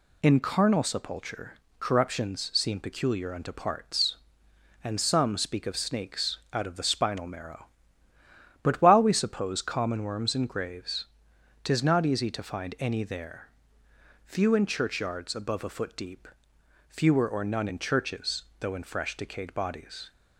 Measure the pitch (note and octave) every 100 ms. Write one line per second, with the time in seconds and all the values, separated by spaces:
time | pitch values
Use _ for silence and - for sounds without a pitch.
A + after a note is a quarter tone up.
0 | _ _ D3+ C#3 - - G#3 F#3+ - G#2
1 | - - - - - - _ _ - B2
2 | B2+ - G#2 F#2+ - - - G2+ G2+ -
3 | C3+ G#2 F2+ F2+ F2 - - D#2 - -
4 | - - _ _ _ _ _ _ A#2 G#2+
5 | - E3+ B2+ G2+ - G#2+ G2+ - - A#2+
6 | F#2+ - - - _ A2+ F#2+ F2+ F#2 -
7 | A2 G2 F2 E2+ E2 D#2 - _ _ _
8 | _ _ _ - - _ C#3+ C3+ F3 G#3+
9 | A3 F#3+ A#2 - G2 F#2+ - C3 A#2 A2
10 | G#2 G#2 A2+ B2+ B2 G2+ F2+ F2+ - -
11 | - _ _ _ _ _ - C3 C#3+ E3+
12 | D#3 C3 A#2 - - G2+ F#2 - B2+ A2+
13 | G2 F#2 E2 - - _ _ _ _ _
14 | - - _ - G#3+ A3 G3+ - A#2 -
15 | F#2+ F2 F2+ A2 G#2 G#2 G2 - A2+ -
16 | F#2 F#2 - _ _ _ _ _ _ -
17 | D#3 C#3 A#2 G#2+ G2+ A2 G#2 F2+ - C3+
18 | - F#2 - - - _ G2+ F#2 E2+ F#2+
19 | D#2+ - - - F2+ - F#2 D#2 - -
20 | - _ _